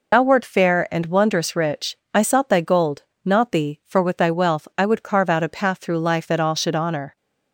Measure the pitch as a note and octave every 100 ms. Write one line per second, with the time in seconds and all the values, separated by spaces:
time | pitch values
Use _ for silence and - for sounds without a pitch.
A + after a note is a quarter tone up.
0 | _ A3+ C4 C4 - - F3+ F3 - E3+
1 | E3 F#3 G#3+ F#3+ D#3+ F3 D#3 C#3+ - -
2 | _ G3+ G#3+ C4+ C4+ F#3+ D#3+ F3+ D#3+ C#3+
3 | _ _ F#3 G3+ A#3+ E3 D3 D3 _ F#3+
4 | F3 F3+ E3+ E3 F3+ D#3 - - G3+ A3
5 | - G3+ F#3 E3 D#3+ - G3 F#3 - E3
6 | E3 E3 - E3 D#3+ D#3+ F3 D#3+ E3+ D3+
7 | C#3 _ _ _ _